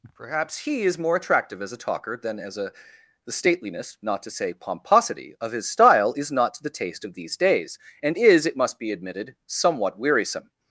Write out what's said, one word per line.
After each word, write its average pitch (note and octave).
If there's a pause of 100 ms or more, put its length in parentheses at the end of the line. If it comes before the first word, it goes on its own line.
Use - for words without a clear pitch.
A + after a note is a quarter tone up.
(120)
Perhaps D3+
he C#4+
is F3+
more E3
attractive B2
as G2+
a A#2+
talker A2
than A2
as G2
a G2 (540)
the A#2+
stateliness, A2
not G#2
to A2
say F#2+
pomposity, F2
of A2+
his A2+
style C3+
is C#3+
not B2
to -
the D3+
taste -
of F#2
these E2
days F2+ (240)
and D#3
is, F3+
it D3+
must B2+
be A2
admitted, F#2 (100)
somewhat A2+
wearisome. B2 (180)